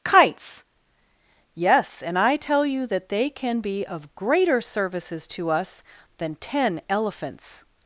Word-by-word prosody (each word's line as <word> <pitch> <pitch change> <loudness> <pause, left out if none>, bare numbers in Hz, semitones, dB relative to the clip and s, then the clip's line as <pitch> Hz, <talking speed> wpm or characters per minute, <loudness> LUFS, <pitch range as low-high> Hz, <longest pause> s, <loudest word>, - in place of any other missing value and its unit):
"Kites?" 380 -2 +5 0.9
"Yes, - - +3
and 170 +2 -4
I 230 +9 +5
tell 290 -1 +2
you 265 -2 -2
that 185 -4 -3
they 230 +7 +1
can 250 -4 -3
be 200 -2 -4
of 160 -6 -12
greater 290 - +3
services 180 -6 -4
to 170 -3 -4
us 165 +4 -2 0.3
than 160 -2 -5
ten 225 - -1
elephants." 205 0 -4
205 Hz, 140 wpm, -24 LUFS, 180-265 Hz, 0.9 s, Kites